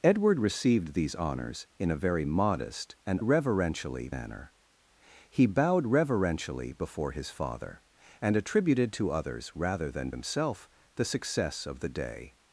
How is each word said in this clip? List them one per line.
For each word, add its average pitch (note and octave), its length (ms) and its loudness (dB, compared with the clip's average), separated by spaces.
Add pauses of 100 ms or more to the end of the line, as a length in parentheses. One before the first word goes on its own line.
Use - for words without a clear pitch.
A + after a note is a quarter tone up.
Edward G3+ 360 6
received G#2+ 540 2
these D2+ 220 2
honors C2 600 -4
in F2 140 0
a D#2 60 0
very E2+ 280 0
modest D#2+ 800 0
and F#2 180 0
reverentially F2+ 840 0
manner. A1+ 440 -10 (760)
He C3+ 160 6
bowed C#3+ 420 2
reverentially F#2 880 2
before D2+ 380 -4
his C2+ 180 -8
father, A#1+ 520 -8 (400)
and G#2+ 140 2
attributed B2 580 2
to F#2+ 180 -2
others C#2+ 440 -4
rather E2 360 -2
than C2+ 200 -4
himself A2+ 600 -6 (260)
the B2 100 0
success - 600 -4
of C#2 140 -8
the D#2 100 -4
day. A#1+ 460 -8 (160)